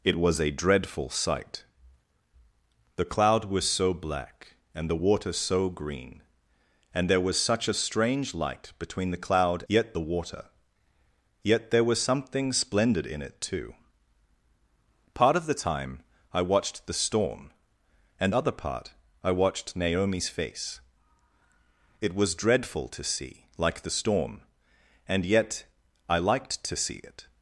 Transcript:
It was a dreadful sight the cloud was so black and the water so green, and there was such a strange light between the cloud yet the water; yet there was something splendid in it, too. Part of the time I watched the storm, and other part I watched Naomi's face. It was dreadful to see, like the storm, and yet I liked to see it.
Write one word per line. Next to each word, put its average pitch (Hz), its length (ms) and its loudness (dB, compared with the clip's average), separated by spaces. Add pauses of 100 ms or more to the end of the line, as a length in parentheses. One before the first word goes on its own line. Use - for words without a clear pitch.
It 87 140 2
was 85 240 2
a 76 80 2
dreadful 82 600 0
sight - 540 -4 (1300)
the 92 100 -2
cloud 107 400 2
was 95 240 0
so 92 240 2
black 76 600 -10 (200)
and 80 140 -6
the 82 120 -2
water 98 320 2
so 92 380 -2
green, 73 520 -10 (720)
and 90 160 0
there 92 120 6
was 92 180 2
such - 300 0
a 107 40 0
strange 123 600 -2
light 76 440 -6
between 92 340 -4
the 87 140 -6
cloud 90 440 2
yet 113 260 2
the 82 120 -2
water; 85 380 -4 (1000)
yet 113 260 2
there 117 140 6
was 117 160 2
something 135 500 -2
splendid 104 560 2
in 73 160 -8
it, - 180 -14
too. 58 320 -6 (1400)
Part 139 220 6
of 165 100 0
the 143 80 0
time 67 480 -4 (300)
I 90 80 2
watched 95 460 0
the 90 60 -6
storm, 87 580 -2 (680)
and 95 140 2
other 123 200 0
part - 400 -8 (320)
I 92 80 2
watched 92 420 2
Naomi's 90 540 0
face. - 520 -8 (1200)
It 95 140 -2
was 95 220 2
dreadful 110 520 0
to - 140 -12
see, - 440 -8 (100)
like 82 260 0
the - 80 -8
storm, 101 520 -2 (680)
and 95 180 0
yet 110 380 2 (440)
I 87 120 2
liked 107 420 0
to - 140 -6
see - 240 -6
it. - 280 -20 (140)